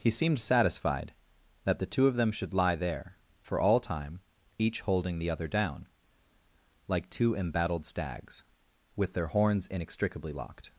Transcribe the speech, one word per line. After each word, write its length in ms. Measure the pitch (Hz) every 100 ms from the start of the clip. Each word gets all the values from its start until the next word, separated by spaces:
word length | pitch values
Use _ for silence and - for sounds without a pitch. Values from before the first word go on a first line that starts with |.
He 80 | 117
seemed 300 | - 165 143
satisfied 720 | - 123 101 - - 69 76 - _ _ _ _
that 140 | - -
the 80 |
two 220 | 95 - 135
of 80 |
them 160 | 123 113
should 240 | 104 87
lie 200 | 92 92
there, 420 | 82 87 73 - - _ _
for 200 | - -
all 200 | 95 120
time, 420 | - 78 73 87 _ _ _ -
each 240 | 110 -
holding 380 | - 92 90 85
the 100 | 82
other 180 | 80 80
down, 400 | 104 95 69 - _ _ _ _ _ _ _ _ _ -
like 200 | 90 -
two 280 | - 117
embattled 500 | 104 90 85 85 85
stags 600 | - - 73 58 - - _ _ _ _ _ -
with 160 | 95
their 140 | 92 80
horns 400 | 104 107 101 -
inextricably 680 | 95 82 - 98 80 78
locked. 360 | 71 55 - -